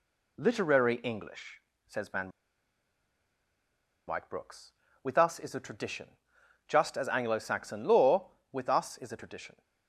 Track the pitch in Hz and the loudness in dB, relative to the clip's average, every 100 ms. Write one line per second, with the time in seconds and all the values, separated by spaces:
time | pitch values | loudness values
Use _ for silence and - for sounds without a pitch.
0 | _ _ _ - 170 233 170 135 120 120 | _ _ _ 0 0 2 4 6 6 2
1 | 123 110 78 - - - _ _ _ 110 | -4 -6 -10 -16 -18 -20 _ _ _ -10
2 | 101 98 95 - _ _ _ _ _ _ | -6 -6 -6 -12 _ _ _ _ _ _
3 | _ _ _ _ _ _ _ _ _ _ | _ _ _ _ _ _ _ _ _ _
4 | - 85 - 85 - - - _ _ _ | -8 -8 -6 -10 -10 -20 -20 _ _ _
5 | 135 147 165 - 139 131 - 110 117 - | 0 4 4 2 -10 -10 -12 -10 -8 -8
6 | - _ _ _ _ _ _ 147 156 - | -14 _ _ _ _ _ _ 2 2 -4
7 | 127 123 117 110 - 101 - 107 139 220 | -2 -2 0 -2 -2 -6 -4 -8 2 6
8 | 131 185 - _ _ 127 123 139 165 - | 6 4 0 _ _ -8 0 -2 -2 -14
9 | 123 113 95 98 - _ _ _ | -12 -12 -12 -14 -16 _ _ _